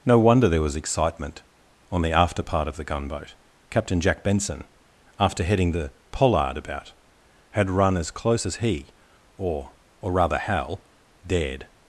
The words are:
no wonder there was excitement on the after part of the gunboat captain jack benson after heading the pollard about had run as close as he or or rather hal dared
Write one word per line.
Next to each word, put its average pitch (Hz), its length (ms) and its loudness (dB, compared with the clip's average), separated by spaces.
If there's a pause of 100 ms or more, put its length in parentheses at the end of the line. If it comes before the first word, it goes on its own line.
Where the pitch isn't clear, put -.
no 123 140 6
wonder 117 320 6
there 80 140 2
was 73 120 -2
excitement 78 680 -4 (480)
on 90 100 0
the 82 100 0
after 82 300 2
part 78 260 -4
of 76 80 -8
the 80 80 -10
gunboat 73 520 -8 (340)
captain 98 320 0
jack 85 220 0
benson 98 400 -2 (560)
after 98 240 0
heading 87 300 2
the 80 180 -6 (200)
pollard 76 460 2
about - 360 -12 (580)
had 101 180 -2
run 95 260 2
as 85 140 -4
close - 380 -2
as 90 100 -6
he 92 320 -4 (480)
or 82 360 -6 (280)
or 95 120 -4
rather 85 260 2
hal 82 480 -4 (400)
dared 73 440 -4 (180)